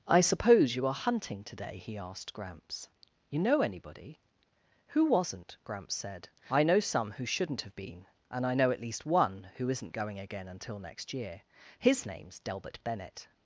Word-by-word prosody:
"I 175 - +8
suppose 180 - +7
you 130 +1 +1
are 135 - +1
hunting 205 - -2
today?" - - -10
he 110 -2 -10
asked 95 -1 -9
Gramps. - - -10 0.4
"You 145 - -2
know 265 - +5
anybody - - -6 0.7
who 315 +1 +4
wasn't?" 175 - +1
Gramps - - -5
said. 90 -5 -8 0.2
"I 140 +4 +6
know 175 +6 +6
some 115 - 0
who 125 +4 -7
shouldn't 140 +1 -1
have 100 - -16
been, 95 -2 -12 0.2
and 125 0 -3
I 125 0 +1
know 130 -1 +5
at - - -3
least 115 +3 -6
one 95 - +2
who 125 0 -2
isn't 130 0 -4
going 105 -3 -5
again 95 -1 -9
until 100 +4 -10
next 95 - -10
year. - - -7 0.4
His 255 +1 +4
name's - - -11
Delbert - - -8
Bennett." - - -7
125 Hz, 180 wpm, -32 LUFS, -, 0.7 s, I